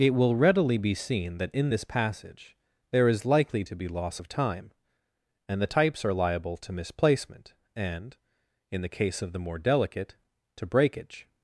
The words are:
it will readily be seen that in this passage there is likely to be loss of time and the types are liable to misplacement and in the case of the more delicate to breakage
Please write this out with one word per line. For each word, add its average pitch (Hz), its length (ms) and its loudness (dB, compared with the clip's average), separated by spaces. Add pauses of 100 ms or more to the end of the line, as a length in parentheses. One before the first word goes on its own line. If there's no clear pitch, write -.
it 135 140 4
will 123 200 4
readily 147 440 4
be 101 160 0
seen 87 420 -4
that 90 160 -4
in 139 160 0
this 117 160 0
passage - 720 -6 (340)
there 123 200 6
is 110 160 0
likely 131 400 2
to - 100 -10
be 92 140 -6
loss 85 320 -4
of 87 100 -12
time 101 460 -4 (760)
and 98 140 -2
the 101 60 2
types 156 360 0
are 101 100 0
liable 87 440 -2
to - 160 -12
misplacement - 800 -2 (240)
and 95 400 -6 (520)
in 95 120 -4
the 90 80 -4
case - 320 -2
of 90 100 -6
the 90 80 -8
more 85 180 -6
delicate 98 600 -2 (400)
to - 80 -8
breakage - 640 -2 (160)